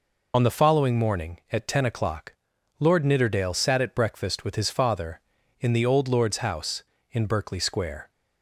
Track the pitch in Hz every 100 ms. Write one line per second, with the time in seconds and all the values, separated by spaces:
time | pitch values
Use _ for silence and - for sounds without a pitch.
0 | _ _ _ 123 120 - 151 156 135 120
1 | 110 95 82 87 _ 113 - 139 127 -
2 | 92 78 - _ _ _ _ _ 156 180
3 | 139 139 120 98 92 90 - 131 123 -
4 | 110 - 98 - 104 110 101 - 127 95
5 | 82 90 _ _ _ _ 123 117 120 135
6 | 131 123 113 - 113 80 - - _ _
7 | _ 120 107 107 - 92 - 107 85 73
8 | - _ _ _